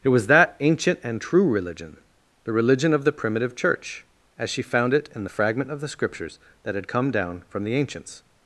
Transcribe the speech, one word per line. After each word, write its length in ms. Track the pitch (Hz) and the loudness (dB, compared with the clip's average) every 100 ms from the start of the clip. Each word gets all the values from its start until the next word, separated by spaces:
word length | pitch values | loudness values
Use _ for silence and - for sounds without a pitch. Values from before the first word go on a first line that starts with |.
It 60 | 139 | 4
was 180 | 127 104 | 2 6
that 280 | 151 175 - | 6 6 2
ancient 400 | 143 156 - 175 | 0 2 0 -2
and 180 | 120 113 | -6 -6
true 260 | - - 185 | 0 2 4
religion; 500 | 104 87 80 80 - _ _ _ _ | 0 -2 -10 -14 -18 _ _ _ _
the 80 | - | -2
religion 420 | 113 117 131 160 | 2 4 4 4
of 120 | 151 | 2
the 60 | 143 | 0
primitive 440 | - 113 110 123 | -2 -4 -2 -4
church, 500 | - 180 - - - _ _ _ - | -2 -2 -2 -6 -16 _ _ _ -10
as 120 | 117 | -8
she 120 | - | -6
found 320 | 120 123 123 | -2 0 2
it 160 | 147 - | 0 -2
in 120 | 117 | -10
the 40 | 95 | -8
fragment 440 | - 107 113 135 | -2 -2 -2 -6
of 100 | 143 | -8
the 80 | 143 | -10
Scriptures 500 | - 113 - 80 - _ _ | -6 -6 -6 -12 -14 _ _
that 120 | 113 | -8
had 120 | 98 92 | -8 -4
come 240 | 123 135 | -2 0
down 320 | 113 87 90 - | -2 -4 -8 -10
from 160 | 101 | -8
the 80 | 104 | -4
ancients. 500 | 131 135 85 - - _ _ | -2 -4 -8 -16 -20 _ _